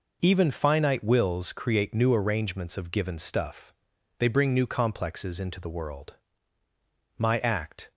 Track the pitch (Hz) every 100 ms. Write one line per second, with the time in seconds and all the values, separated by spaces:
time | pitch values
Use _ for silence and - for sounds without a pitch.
0 | _ _ 175 190 165 - 147 156 151 135
1 | 107 123 95 87 87 - - 107 101 110
2 | 127 117 101 107 107 92 87 - 87 104
3 | 90 85 - 104 76 - - _ _ _
4 | _ _ 123 135 139 127 123 - 117 -
5 | 85 - 95 87 92 85 85 82 78 71
6 | 73 - _ _ _ _ _ _ _ _
7 | _ - 113 117 120 98 76 - -